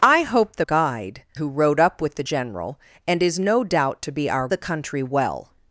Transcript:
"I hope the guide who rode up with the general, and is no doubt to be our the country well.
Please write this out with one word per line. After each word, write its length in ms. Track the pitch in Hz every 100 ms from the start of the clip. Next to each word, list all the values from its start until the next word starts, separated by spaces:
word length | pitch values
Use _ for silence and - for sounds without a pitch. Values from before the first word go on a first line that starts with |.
"I 220 | 247 311
hope 320 | 311 226 214
the 100 | -
guide 600 | 165 156 156 117 98 - _
who 160 | - 151
rode 300 | 135 151 147
up 200 | 175 -
with 160 | 151
the 80 | -
general, 580 | 139 143 123 92 87 143 _ - -
and 160 | 175
is 160 | 175 165
no 240 | 196 233
doubt 400 | 208 170 135 -
to 80 | -
be 180 | 143 143
our 180 | 127 131
the 100 | 185
country 460 | - 156 143 143
well. 480 | 131 139 120 67 - _ _